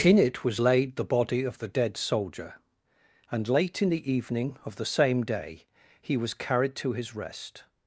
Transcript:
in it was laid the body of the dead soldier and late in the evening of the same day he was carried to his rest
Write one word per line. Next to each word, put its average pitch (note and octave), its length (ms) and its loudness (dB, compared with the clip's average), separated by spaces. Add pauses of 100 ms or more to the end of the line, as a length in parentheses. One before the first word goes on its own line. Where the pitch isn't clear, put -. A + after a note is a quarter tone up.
in F#3+ 140 8
it B2+ 260 2
was A2+ 180 0
laid B2+ 360 4
the - 160 -4
body B2 320 0
of B2+ 160 -6
the A2+ 100 -6
dead A2+ 300 -2
soldier F#2+ 640 -4 (720)
and A2 160 -2
late E3 340 0
in F#3+ 80 2
the C#3 220 -2
evening B2 520 -2
of G#2+ 120 -10
the A2 100 -6
same B2+ 380 2
day E2 400 -6 (360)
he D3 160 -4
was A#2 200 -4
carried C3 400 0
to B2+ 180 -4
his A2+ 220 -8
rest - 480 -12 (240)